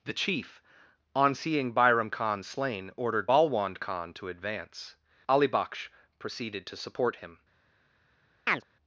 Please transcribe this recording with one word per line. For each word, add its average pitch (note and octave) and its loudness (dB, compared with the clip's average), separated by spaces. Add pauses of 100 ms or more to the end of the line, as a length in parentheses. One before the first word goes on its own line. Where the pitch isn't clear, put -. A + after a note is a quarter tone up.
The - -6
Chief - -4 (540)
on C#3 4
seeing C3+ -2
Bairam A#2 6
Khan G#2+ -2
slain G2 -6
ordered A2 -2
Balwand B2 4
Khan F2 -6
to F#2+ -10
advance. F2+ -10 (320)
Ali C3+ 4
Bakhsh - -2 (300)
proceeded G#2 -8
to G2 -14
support A#2 -2
him. E2+ -16 (1500)